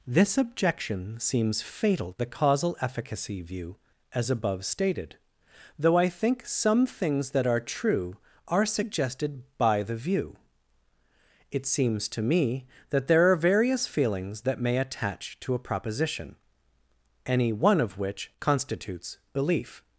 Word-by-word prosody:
This 190 +10 +4
objection 165 - -1
seems 110 -3 +1
fatal 185 - -1
the 120 - -2
causal 145 +5 +2
efficacy 110 -6 -5
view 90 +1 -10 0.4
as 120 0 -1
above 100 -6 -1
stated, 185 - -2 0.6
though 165 +3 +5
I 180 - +5
think 225 +8 -1
some 230 +4 +4
things 140 - -2
that 135 -2 +1
are 120 -1 +3
true 115 - -1 0.3
are 200 +5 +3
suggested 150 - -2 0.2
by 110 -4 +4
the 115 +2 -5
view. 185 +12 -2 1.1
It 135 -1 -4
seems 120 -7 +1
to 110 - -5
me 130 -2 +1 0.2
that 135 -1 0
there 170 +3 +8
are 185 - +6
various 220 +10 +3
feelings 105 -5 -2
that 130 0 -1
may 120 +1 +1
attach 130 -8 -4
to 130 - -2
a - - 0
proposition, 125 +6 -4 0.9
any 125 -3 +2
one 185 - +5
of 100 -6 -2
which 100 0 -5
constitutes 110 - -2
belief. 145 +5 -1
130 Hz, 135 wpm, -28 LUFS, 110-175 Hz, 1.1 s, there